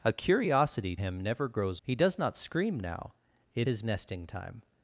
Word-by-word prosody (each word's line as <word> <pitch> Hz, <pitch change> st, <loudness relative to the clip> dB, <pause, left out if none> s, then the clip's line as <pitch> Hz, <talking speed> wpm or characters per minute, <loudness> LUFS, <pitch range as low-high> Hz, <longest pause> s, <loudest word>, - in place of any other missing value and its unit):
A -, -, +5 dB
curiosity 145 Hz, -, +3 dB
him 95 Hz, -1 st, -4 dB
never 115 Hz, +8 st, -1 dB
grows. 95 Hz, -5 st, -2 dB
He 130 Hz, -, -2 dB
does 180 Hz, +4 st, +4 dB
not -, -, -1 dB
scream 185 Hz, -, -1 dB
now; 85 Hz, -3 st, -8 dB, 0.4 s
it 120 Hz, +2 st, +1 dB
his 120 Hz, -4 st, -1 dB
nesting 95 Hz, -5 st, -4 dB
time. -, -, -11 dB
115 Hz, 175 wpm, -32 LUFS, 95-150 Hz, 0.4 s, A